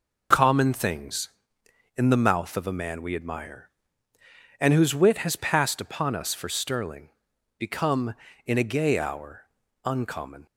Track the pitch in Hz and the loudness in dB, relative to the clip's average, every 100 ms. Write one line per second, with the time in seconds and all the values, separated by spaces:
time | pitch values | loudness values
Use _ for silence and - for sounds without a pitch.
0 | _ _ _ - 131 135 135 127 101 76 | _ _ _ 4 6 6 2 0 -2 -4
1 | 69 - - _ _ _ _ _ _ - | -8 -10 -10 _ _ _ _ _ _ 0
2 | 127 123 110 90 85 - 92 92 85 82 | 4 4 4 2 -2 -6 -4 -4 -6 -6
3 | 85 87 82 80 73 71 - _ _ _ | -6 -6 -6 -10 -10 -16 -20 _ _ _
4 | _ _ - - _ _ 143 151 156 139 | _ _ -20 -20 _ _ 4 6 4 6
5 | 196 226 - - - 156 139 - - - | 4 4 -4 -4 0 2 2 -4 -10 -4
6 | 147 101 - - 87 - - 127 92 71 | -4 -2 -6 -8 -6 -6 -4 -4 -6 -10
7 | 73 _ _ _ _ _ 113 - 160 135 | -18 _ _ _ _ _ -10 -2 0 0
8 | 120 - - - - 120 113 135 156 104 | -2 -8 -20 -14 -2 0 0 0 0 0
9 | 73 71 73 73 _ _ _ _ 131 131 | -2 -6 -14 -20 _ _ _ _ -4 -2
10 | 117 - 67 69 73 | -4 -8 -10 -14 -20